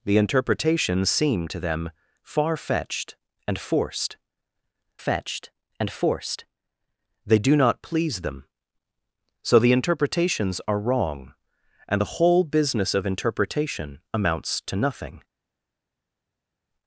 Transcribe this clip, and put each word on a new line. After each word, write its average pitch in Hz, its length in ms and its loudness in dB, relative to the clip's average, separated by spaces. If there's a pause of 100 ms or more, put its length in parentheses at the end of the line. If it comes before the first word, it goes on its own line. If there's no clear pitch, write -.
The 101 140 4
interpretations 107 920 2
seem 107 400 0
to 92 100 -8
them 80 320 -2 (320)
far 156 340 -2
fetched - 580 -6 (320)
and 98 120 -2
forced - 580 -2 (800)
fetched - 540 -6 (300)
and 104 120 -2
forced, - 540 -4 (800)
they 107 140 6
do 131 180 4
not 127 260 4
please 160 380 -4
them, 69 240 -6 (960)
so 120 160 6
the 120 140 6
interpretations 139 920 0
are 104 120 0
wrong 85 560 -2 (540)
and 101 120 0
the - 160 -2
whole 175 280 4
business 139 500 0
of 98 120 0
interpretation 98 920 -2 (140)
amounts 87 480 -2
to - 140 -6
nothing. 85 460 -4 (1600)